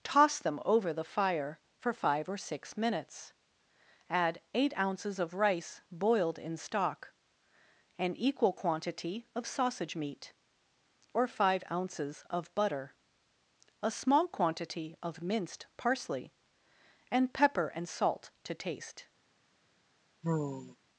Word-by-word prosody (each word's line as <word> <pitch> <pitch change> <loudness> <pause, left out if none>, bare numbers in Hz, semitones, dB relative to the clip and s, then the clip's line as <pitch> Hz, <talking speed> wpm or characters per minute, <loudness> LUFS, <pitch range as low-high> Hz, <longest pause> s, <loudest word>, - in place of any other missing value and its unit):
Toss 295 +1 +7
them 150 - -1
over 205 -6 +5
the 160 +1 -3
fire 160 -5 0 0.2
for 240 -1 0
five 150 -5 +1
or 195 +2 -3
six 150 -7 -7
minutes, 225 +2 -2 0.8
add 170 -1 +2
eight 280 +6 +3
ounces 195 +1 -1
of 175 -1 -1
rice 190 -4 +1
boiled 180 -3 +3
in 165 +1 -6
stock, 160 - -2 0.8
an 180 -1 0
equal 260 -6 +3
quantity 170 +5 -3
of 235 0 -3
sausage 250 - -1
meat, 145 -3 -7 0.8
or 245 +3 +4
five 190 -5 +3
ounces 170 -5 -4
of 175 0 -4
butter, 170 -11 0 0.9
a 220 - +2
small 285 +9 +4
quantity 165 - -2
of 170 -1 -6
minced 180 -2 -3
parsley, 255 +2 -1 0.8
and 255 0 +3
pepper 270 - +5
and 170 +2 -6
salt - - 0
to - - -5
taste. - - -8
185 Hz, 115 wpm, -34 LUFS, 165-230 Hz, 0.9 s, Toss